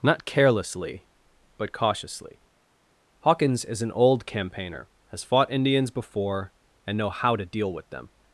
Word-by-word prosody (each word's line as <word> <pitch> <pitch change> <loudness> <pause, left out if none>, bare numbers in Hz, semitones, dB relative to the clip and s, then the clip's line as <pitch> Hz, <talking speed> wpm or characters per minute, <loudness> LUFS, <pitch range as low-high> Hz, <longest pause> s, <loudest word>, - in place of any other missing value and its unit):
Not 150 +5 +3
carelessly, 130 -9 +1 0.5
but - - -5
cautiously. - - -3 0.8
Hawkins 145 -7 +3
is 115 0 -7
an 115 -1 -3
old 125 -1 +4
campaigner, 95 -4 -7 0.2
has - - -9
fought 130 0 +3
Indians 135 -1 +2
before, 100 -5 -5 0.3
and 100 +2 -3
know 105 -2 -1
how 120 +4 +1
to 100 - -6
deal 105 -1 -4
with - - -13
them. - - -14
115 Hz, 145 wpm, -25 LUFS, 100-130 Hz, 0.8 s, old